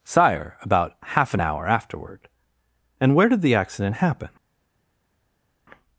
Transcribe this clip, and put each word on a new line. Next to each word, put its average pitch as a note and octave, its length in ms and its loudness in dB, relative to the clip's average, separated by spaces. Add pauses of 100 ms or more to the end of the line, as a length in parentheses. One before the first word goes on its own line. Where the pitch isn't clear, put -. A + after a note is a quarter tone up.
"Sire, F2+ 580 0
about F#2 320 0 (100)
half - 300 -2
an F#2+ 80 0
hour D#2+ 280 -4
afterward." - 600 -6 (720)
"And C3+ 140 4
where F#3 140 4
did A#3 140 0
the C3+ 120 2
accident G2+ 420 -2
happen?" - 340 -4 (1700)